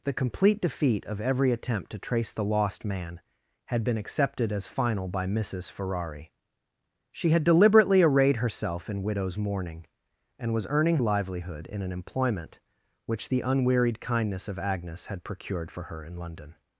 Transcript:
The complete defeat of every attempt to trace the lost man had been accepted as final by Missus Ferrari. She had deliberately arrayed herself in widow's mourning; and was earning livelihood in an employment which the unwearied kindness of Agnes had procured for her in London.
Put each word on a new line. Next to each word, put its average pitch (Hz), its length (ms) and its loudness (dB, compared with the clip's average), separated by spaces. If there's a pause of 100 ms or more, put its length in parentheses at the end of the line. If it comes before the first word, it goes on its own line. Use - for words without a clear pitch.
The 139 100 -2
complete 190 480 2
defeat 131 440 0
of 104 160 -4
every 131 300 2
attempt 113 400 -2
to 101 80 -8
trace 117 320 -2
the 110 120 -4
lost 104 400 0
man 90 380 -4 (440)
had 123 180 -2
been 110 160 0
accepted 123 520 0
as 104 160 -2
final 110 400 -2
by 92 200 -2
Missus 101 420 -2
Ferrari. 87 600 -6 (800)
She - 180 0
had 160 140 4
deliberately 190 580 6
arrayed 139 360 6
herself 107 520 -2
in 101 140 -2
widow's 95 340 -2
mourning; 95 480 -4 (540)
and 117 160 -2
was 110 160 0
earning 160 280 4
livelihood 90 680 -2
in 98 160 -6
an 92 80 -4
employment 92 680 -2 (480)
which - 220 -4
the 123 140 0
unwearied 123 580 2
kindness 110 480 -2
of 95 100 -6
Agnes 90 480 -4
had 95 160 -8
procured 87 480 -6
for 82 140 -8
her 80 200 -10
in 85 120 -10
London. 82 400 -10 (240)